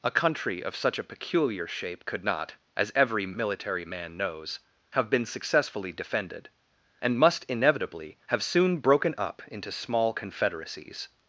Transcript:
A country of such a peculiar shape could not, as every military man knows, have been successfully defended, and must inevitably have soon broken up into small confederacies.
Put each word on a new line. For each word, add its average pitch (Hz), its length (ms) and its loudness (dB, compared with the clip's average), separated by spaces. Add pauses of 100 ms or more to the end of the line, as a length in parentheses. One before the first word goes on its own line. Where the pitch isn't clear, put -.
A 123 60 2
country 127 540 0
of - 120 -4
such - 220 0
a - 60 -4
peculiar 113 640 0
shape - 380 -8
could 92 180 -4
not, 87 320 -2 (200)
as 104 200 0
every 113 320 2
military 95 580 -2
man 85 320 -8
knows, 82 420 -4 (320)
have 113 200 0
been 120 160 2
successfully - 640 0
defended, 87 580 -4 (520)
and 123 180 2
must 165 260 6
inevitably 113 720 0 (100)
have 113 140 0
soon 180 360 4
broken 143 380 4
up - 320 -4
into 101 240 -10
small 113 420 2
confederacies. - 1000 -4 (180)